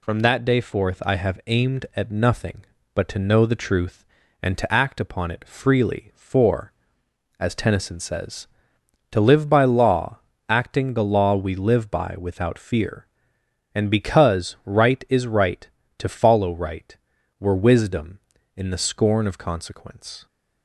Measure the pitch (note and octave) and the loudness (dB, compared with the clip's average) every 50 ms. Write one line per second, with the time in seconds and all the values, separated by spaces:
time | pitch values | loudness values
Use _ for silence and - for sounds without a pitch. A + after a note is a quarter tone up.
0 | _ - G#2+ A2 A2+ A#2+ B2+ A#2+ A#2+ B2+ B2 B2 - - - G#2 F#2+ F#2 F2+ - | _ -4 -2 0 2 2 0 0 0 0 0 0 0 -4 -4 -2 -2 -2 -4 -4
1 | - F#2+ G2 F2 F2+ F#2+ F#2 - _ - A2+ A#2+ B2 C3 C3 C3 - - _ G#2 | -4 -4 -2 -2 -2 -4 -4 -6 _ -2 -2 0 0 -2 -4 -6 -8 -8 _ -6
2 | G#2 A2 G#2+ G#2 A2+ B2 A#2 - - F#2 - - - _ _ _ _ _ _ G2+ | -6 -4 -2 0 2 2 2 0 -6 -12 -12 -14 -20 _ _ _ _ _ _ -4
3 | F#2 - - G2+ F#2+ G2 G#2+ A2 A2+ A2+ A#2 - - - G2 F2+ F2 E2+ _ _ | -4 -2 -4 -4 0 2 4 4 4 2 0 -4 -2 -2 0 0 0 -4 _ _
4 | _ _ _ _ _ _ _ _ - F#2 G2 - - - G#2+ A#2+ C3+ C3+ _ - | _ _ _ _ _ _ _ _ -4 -4 -2 -2 -2 0 0 0 0 -2 _ -8
5 | G#2+ _ - F#2 F2 E2+ E2 - - - - - - C3+ C3+ B2+ A#2+ G2 - - | -10 _ -6 -6 -6 -6 -8 -12 -16 -20 -20 -2 0 2 2 4 2 0 -2 -8
6 | _ - _ _ _ _ - C3+ A#2+ G2+ F2 - - - _ _ _ _ _ _ | _ -18 _ _ _ _ 2 2 4 4 2 -2 -8 -14 _ _ _ _ _ _
7 | _ _ _ _ _ _ _ _ F#2 F2+ - - - A2+ G#2 F#2+ - - E2+ E2+ | _ _ _ _ _ _ _ _ -6 -6 -6 -2 0 0 0 0 -2 -6 -12 -12
8 | - - E2 E2+ F#2 G2 - - - _ _ _ _ _ _ _ _ _ _ _ | -10 -8 -8 -8 -8 -10 -14 -18 -18 _ _ _ _ _ _ _ _ _ _ _
9 | _ _ - A2+ G#2 A#2 C#3+ D3+ D3+ D3 D3+ C#3+ C3+ B2+ A#2+ A#2+ A#2+ A2 F2+ E2 | _ _ 0 2 6 6 6 4 4 2 4 4 4 4 4 4 4 4 4 2
10 | - - - _ _ _ _ _ _ - A2 A#2+ A#2+ - - C#3+ C3+ C3 A#2+ A2+ | -2 -8 -12 _ _ _ _ _ _ 0 0 0 0 -2 -4 -4 -4 -2 -2 -2
11 | G#2 G2+ G2+ G2+ G2+ G2+ G2+ G2 F#2+ F#2+ F#2+ F#2 F#2+ A2 A#2+ A#2+ A2 G#2 - E2 | 0 2 2 4 4 4 2 0 0 -4 -4 -2 0 2 2 0 0 -4 -6 -6
12 | F2+ - F2 F2 F2+ F2+ - - F2+ E2 - - - - B2 A2+ G2 - - - | -6 -6 -10 -10 -10 -12 -8 -6 -8 -8 -8 -10 -8 -4 -2 -2 -2 -4 -8 -16
13 | _ _ _ _ _ _ _ _ _ _ _ _ _ _ _ G#2 G#2 G2+ G#2+ G#2 | _ _ _ _ _ _ _ _ _ _ _ _ _ _ _ -4 -2 0 -2 -2
14 | - - - D#3 D3 B2 G2 F#2 F2+ - - _ _ G2 G2+ G#2+ A2+ B2 C3 - | -2 2 4 4 6 6 4 0 -4 -8 -14 _ _ -2 2 2 2 2 2 -2
15 | - _ C3 B2+ B2 A#2+ A2 G#2 G2 F#2 F#2+ _ - _ _ _ _ _ _ - | -4 _ -2 -2 -2 0 0 0 0 0 -2 _ -16 _ _ _ _ _ _ -10
16 | - A2+ - - - A2 A#2 G#2+ G2 F2+ F2 E2 F2 D#2+ D#2+ D#2 _ _ - _ | -10 -10 -4 2 4 4 4 4 0 -4 -6 -6 -8 -8 -8 -14 _ _ -20 _
17 | _ _ _ _ _ _ _ _ G2+ G2+ F#2+ F#2 G2 A#2+ B2+ A#2+ A2 G2 F2 E2 | _ _ _ _ _ _ _ _ -2 -2 0 4 4 6 6 6 4 0 -4 -8
18 | D2+ D#2+ G2 - _ _ _ _ _ _ _ - F#2+ F#2 F#2 F2 - - - - | -8 -10 -18 -20 _ _ _ _ _ _ _ -10 -6 -6 -6 -4 -6 -8 -2 0
19 | A2+ G#2 G#2+ A2 A2 G2+ F2+ - - F2 E2+ E2+ - - - - - - - - | 2 2 2 2 0 -4 -6 -6 -8 -8 -8 -8 -10 -14 -18 -18 -20 -20 -20 -18
20 | - - - - - _ _ _ _ _ _ _ | -20 -18 -18 -18 -20 _ _ _ _ _ _ _